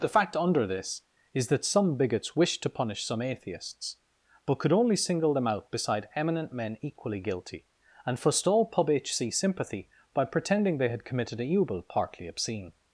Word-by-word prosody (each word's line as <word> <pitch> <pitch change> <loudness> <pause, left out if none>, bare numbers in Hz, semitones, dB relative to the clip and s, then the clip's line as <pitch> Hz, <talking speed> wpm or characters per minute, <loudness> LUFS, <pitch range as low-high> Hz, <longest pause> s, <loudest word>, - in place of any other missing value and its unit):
The - - +1
fact 210 -4 +4
under 175 -9 +3
this 95 0 -4 0.3
is 130 -3 0
that 145 - +2
some 190 -9 +4
bigots 120 -6 +1
wished 175 +2 +3
to - - -1
punish 110 -7 -3
some 115 -1 -2
Atheists, 125 0 -6 0.5
but 140 -1 +1
could 155 - +2
only 225 +2 +6
single 160 -4 +2
them 135 -3 +1
out 105 -4 -2
beside 105 0 -1
eminent 160 -2 -1
men 110 -2 -5
equally 125 -8 -7
guilty, 90 -1 -7 0.4
and 125 0 -1
forestall 195 - +4
pubHc 145 - +1
sympathy 195 0 -1 0.2
by - - +3
pretending 195 -5 +1
they 130 -2 +3
had 120 0 -6
committed 120 -2 -4
a 120 - -2
Ubel 140 - +1
partly - - -3
obscene. 100 -7 -4
135 Hz, 170 wpm, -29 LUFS, 115-175 Hz, 0.5 s, only